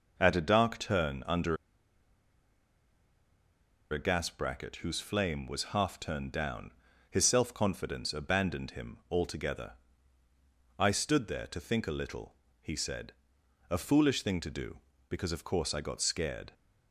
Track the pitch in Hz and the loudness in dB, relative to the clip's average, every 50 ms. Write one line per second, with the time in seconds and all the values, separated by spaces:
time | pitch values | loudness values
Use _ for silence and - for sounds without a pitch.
0 | _ _ _ _ 95 90 82 90 80 78 107 113 117 113 - - - - 107 90 | _ _ _ _ 6 6 6 6 4 6 6 6 6 4 2 -6 -2 0 2 2
1 | 80 71 69 65 - 85 85 87 80 85 80 - _ _ _ _ _ _ _ _ | 2 2 -2 -4 -2 0 0 0 2 0 -2 -2 _ _ _ _ _ _ _ _
2 | _ _ _ _ _ _ _ _ _ _ _ _ _ _ _ _ _ _ _ _ | _ _ _ _ _ _ _ _ _ _ _ _ _ _ _ _ _ _ _ _
3 | _ _ _ _ _ _ _ _ _ _ _ _ _ _ _ _ _ _ 78 73 | _ _ _ _ _ _ _ _ _ _ _ _ _ _ _ _ _ _ -6 -2
4 | - 95 90 87 85 - - - 73 67 65 - - 65 - - - 85 78 - | 2 2 2 2 0 -4 -6 -4 -4 -4 -4 -6 -10 -12 -10 -6 -6 -4 -4 -4
5 | - - 104 104 98 87 78 71 67 64 67 - - - - 104 98 90 - - | -6 -2 -2 0 0 0 -2 -4 -4 -6 -6 -6 -6 -2 0 0 0 0 -2 -10
6 | - - 80 71 69 67 - 80 76 69 60 52 50 - - _ _ _ _ _ | -6 -6 -4 -4 -4 -4 -4 -2 -2 -2 -4 -8 -12 -14 -18 _ _ _ _ _
7 | _ _ - 98 90 - - 123 120 - - - 107 101 85 - - 80 73 64 | _ _ 0 2 4 6 4 4 2 2 0 0 0 0 0 -2 -4 -6 -6 -6
8 | - - - 76 73 - 92 98 98 90 73 69 67 65 - 67 60 58 - - | -6 -6 -6 -6 -2 0 2 2 2 2 0 -2 -6 -6 -8 -8 -10 -10 -12 -16
9 | _ _ 90 90 85 - - 85 - 73 67 64 57 50 - - _ _ _ _ | _ _ 0 0 0 0 -4 -4 -4 -4 -4 -4 -8 -12 -14 -20 _ _ _ _
10 | _ _ _ _ _ _ _ _ _ _ _ _ _ _ _ - 95 104 101 - | _ _ _ _ _ _ _ _ _ _ _ _ _ _ _ 2 4 4 4 2
11 | - - 151 147 113 - 78 62 57 - - 85 - - 117 113 - - 76 71 | 0 2 2 2 2 0 -6 -6 -6 -6 -8 -10 -2 0 0 0 0 0 -2 -2
12 | 71 69 - 60 55 - _ _ _ _ _ _ _ - 78 71 - - 67 58 | -4 -6 -6 -10 -12 -12 _ _ _ _ _ _ _ -6 -4 -4 -4 -4 -6 -8
13 | 58 - - _ _ _ _ _ _ _ _ _ _ _ 85 90 - - 143 147 | -10 -12 -18 _ _ _ _ _ _ _ _ _ _ _ -4 -4 2 4 6 6
14 | 151 143 123 - - 107 95 85 - 73 - 71 62 - - - _ _ _ _ | 6 6 2 2 0 0 -2 -2 -2 -4 -6 -8 -8 -8 -12 -16 _ _ _ _
15 | _ _ - - - 85 82 78 - - 98 87 78 - - 76 73 73 64 - | _ _ -6 -4 -2 -4 -4 -4 -4 0 0 0 0 0 -4 -4 -4 -6 -4 -2
16 | - - - - 82 73 62 52 50 - - _ _ _ _ _ _ _ | -2 -2 0 0 -2 -2 -4 -8 -12 -16 -20 _ _ _ _ _ _ _